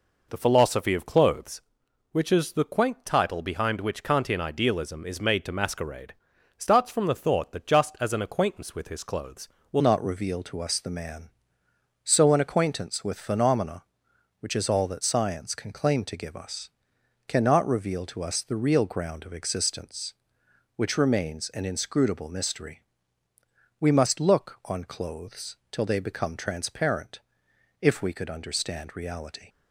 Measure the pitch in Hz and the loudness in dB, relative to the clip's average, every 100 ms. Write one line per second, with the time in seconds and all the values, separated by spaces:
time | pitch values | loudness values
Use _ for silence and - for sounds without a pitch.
0 | _ _ _ 113 120 123 120 107 101 90 | _ _ _ -2 4 6 6 4 0 0
1 | - 165 127 - - - _ _ _ _ | 2 6 6 4 -8 -16 _ _ _ _
2 | _ 156 156 185 151 - 147 - 254 247 | _ -4 2 2 2 -2 0 2 0 -2
3 | - 143 90 85 82 85 113 101 104 - | 0 2 2 -2 -4 -2 -2 0 -4 -6
4 | - 147 127 95 80 78 120 90 78 78 | 0 0 2 -2 -2 0 0 0 -4 -8
5 | 87 90 107 104 - 90 98 - 78 64 | -10 -2 0 0 0 -2 -4 -4 -8 -8
6 | 64 - _ _ _ _ - 226 240 - | -16 -20 _ _ _ _ 4 4 4 -2
7 | 190 127 160 101 - 87 - 151 147 - | -2 0 0 0 -2 -10 4 4 4 -4
8 | 120 110 101 - 196 - - - - - | -2 -2 -2 0 0 -2 -10 -10 -10 -10
9 | - 87 67 65 - _ _ 143 135 110 | -6 -6 -6 -16 -20 _ _ 2 4 4
10 | 92 92 101 90 87 87 85 - 92 87 | 0 -4 -4 -4 -6 -8 -4 -6 -4 -8
11 | 82 80 82 _ _ _ _ _ _ _ | -8 -10 -16 _ _ _ _ _ _ _
12 | - - 147 147 139 170 165 - 85 - | 2 6 8 6 4 2 0 -2 -8 -6
13 | 104 92 - 104 120 123 85 85 _ _ | -6 -6 -2 2 4 4 -2 -8 _ _
14 | _ _ _ _ 107 110 98 98 92 87 | _ _ _ _ -6 -2 2 2 2 -2
15 | - 123 107 82 60 - 104 - 147 139 | 0 0 0 -4 -10 -10 -12 -2 0 0
16 | 98 - 80 - - - - _ _ _ | -2 -8 -10 -12 -12 -14 -14 _ _ _
17 | _ _ - 135 117 147 131 117 98 90 | _ _ -2 2 4 4 4 -2 -2 -4
18 | 90 - 85 - - 113 131 151 101 - | -6 -6 -6 -6 -6 -4 2 2 2 -4
19 | 85 80 90 85 - 95 - - - - | -6 -10 -12 -10 -6 -2 -2 -4 -14 -12
20 | - _ _ _ _ _ _ - 110 - | -14 _ _ _ _ _ _ -4 -2 2
21 | 139 113 82 78 - - 95 90 - 151 | 4 4 0 -8 -8 -6 -4 -4 -2 2
22 | 123 87 78 90 92 - 78 76 _ _ | 2 0 -6 -6 -6 -6 -12 -16 _ _
23 | _ _ _ _ _ _ _ _ 151 143 | _ _ _ _ _ _ _ _ 6 6
24 | 123 - 160 190 - - - 92 87 - | 4 4 4 4 4 -20 -8 -8 -8 -8
25 | 87 80 90 - - - _ - 107 101 | -6 -6 -12 -14 -16 -16 _ -4 0 0
26 | 98 - 87 80 - 87 - - 156 87 | -2 -4 -6 -4 -8 -6 -8 -2 0 0
27 | - - _ _ _ _ _ _ 156 - | -6 -20 _ _ _ _ _ _ 2 2
28 | 95 - 90 82 85 - - 80 76 87 | -6 -6 -10 -10 -10 -8 -8 -8 -12 -12
29 | 87 85 76 - - _ _ | -10 -10 -14 -18 -20 _ _